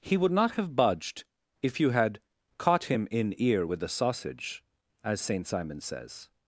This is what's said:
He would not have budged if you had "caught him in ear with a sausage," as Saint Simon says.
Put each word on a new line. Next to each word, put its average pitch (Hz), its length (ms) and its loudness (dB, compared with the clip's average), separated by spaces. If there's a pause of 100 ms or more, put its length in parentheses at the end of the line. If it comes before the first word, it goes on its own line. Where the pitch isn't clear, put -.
He - 160 0
would 180 140 4
not 214 200 4
have 175 240 -4
budged 107 480 2 (380)
if 127 180 -2
you 147 120 4
had 110 280 2 (380)
"caught 175 280 2
him 110 260 0
in 110 260 0
ear 107 280 2
with 85 200 -2
a 80 60 -4
sausage," - 760 -4 (400)
as 107 180 -2
Saint 95 260 -2
Simon 78 340 -4
says. - 480 -12 (180)